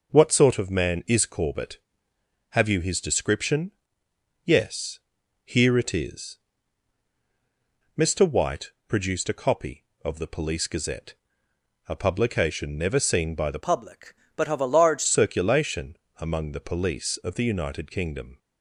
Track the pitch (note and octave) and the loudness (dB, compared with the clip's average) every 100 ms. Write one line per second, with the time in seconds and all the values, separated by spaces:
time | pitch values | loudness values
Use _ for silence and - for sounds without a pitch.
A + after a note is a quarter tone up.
0 | _ - D#3 - C#3 - F#2 F#2+ F2+ E2+ | _ 6 6 6 4 4 -2 0 2 0
1 | - A#2 - - D#2 - A#1+ - _ _ | 0 0 0 -2 -4 -4 -10 -14 _ _
2 | _ _ _ _ _ A#2 G#2+ G2 F2+ E2+ | _ _ _ _ _ 0 2 0 0 -4
3 | - - - G#2+ - D3 F#3 _ _ _ | -4 -4 0 0 0 -2 -2 _ _ _
4 | _ _ _ _ - C#3+ - - - - | _ _ _ _ 2 2 2 -10 -10 -14
5 | _ _ _ _ - B2 B2 B2 A2+ F2 | _ _ _ _ -2 4 6 4 0 -4
6 | C2 - - - _ _ _ _ _ _ | -6 -10 -18 -18 _ _ _ _ _ _
7 | _ _ _ _ _ _ _ _ _ - | _ _ _ _ _ _ _ _ _ 0
8 | D#3+ - F#3+ A2+ C#2+ C#2+ - _ _ A2 | 0 4 4 4 0 -4 -12 _ _ -2
9 | F#2+ F#2 - - - A#2+ C#2 B1+ _ _ | -2 -4 -4 -2 -2 -2 -6 -14 _ _
10 | - D#2 D#2+ - D#2 E2 - E2+ - B1+ | -8 -6 -8 -6 -4 -4 -4 -6 -6 -10
11 | - - _ _ _ _ _ _ - D#2+ | -12 -20 _ _ _ _ _ _ -12 -2
12 | G2 F2+ A#2 - E2 - D2 D2+ F2 C#3 | -2 0 -2 0 -2 -2 -8 -4 -2 0
13 | - F#2+ D#2+ D#2+ D2+ C#2+ - F3 - - | 0 0 -2 -2 -4 -4 -2 -2 -4 -20
14 | - _ _ - D3+ D3 C3 D3 E3+ D3 | -20 _ _ -6 -4 -2 2 6 6 4
15 | - - G#2+ G#2 F#2 C#3 D3+ - C#2 - | 0 2 2 2 2 2 0 -6 -10 -16
16 | _ - D#2+ D#2+ D2+ C#2+ - F2 F#2 C#2+ | _ -10 -4 -4 -4 -8 -6 -2 -2 -4
17 | - - F2+ F2+ A#2+ G2 D2 C#2+ D2+ - | -6 -6 -6 -4 -2 -2 -4 -6 -8 -6
18 | E2+ C#2 B1+ C2 _ _ | -6 -6 -12 -18 _ _